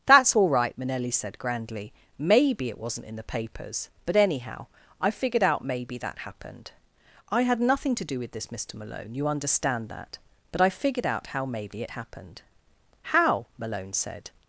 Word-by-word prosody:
"That's 270 -3 +10
all 200 -4 +6
right," 120 -4 +2
Manelli 130 -1 -3
said 105 -4 -1
grandly. 115 -4 -5 0.2
"Maybe 210 - +4
it 105 - -10
wasn't 115 +1 -6
in 110 0 -11
the 110 - -9
papers. 115 -1 -6 0.2
But 175 - -2
anyhow, 155 - +2 0.3
I 195 - +2
figured 240 -2 0
out 185 - +3
maybe 125 -2 -5
that - - -7
happened. - - -13 0.6
I 235 +4 +3
had 245 -1 +2
nothing 265 +1 +2
to 195 - -4
do 135 -5 -4
with 120 -2 -7
this, 110 0 -8
Mister 115 -2 -7
Malone; 105 +1 -11
you 145 +3 -2
understand 140 -5 0
that? - - -12 0.3
But 170 - -1
I 185 +1 +7
figured 260 +3 -2
out - - -2
how 135 -1 -3
maybe 110 -6 -7
it - - -9
happened." - - -13 0.7
"How?" - - +4
Malone 100 -4 -7
said. - - -3
130 Hz, 180 wpm, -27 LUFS, -, 0.7 s, That's